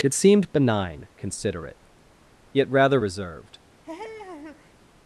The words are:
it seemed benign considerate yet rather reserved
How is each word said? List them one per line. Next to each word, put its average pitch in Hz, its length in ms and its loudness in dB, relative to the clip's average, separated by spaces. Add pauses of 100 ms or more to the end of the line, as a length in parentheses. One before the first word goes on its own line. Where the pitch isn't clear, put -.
it 139 120 2
seemed 196 400 4
benign 101 540 0 (100)
considerate 87 600 -8 (760)
yet 135 160 2
rather 135 320 4
reserved 90 580 -8 (1500)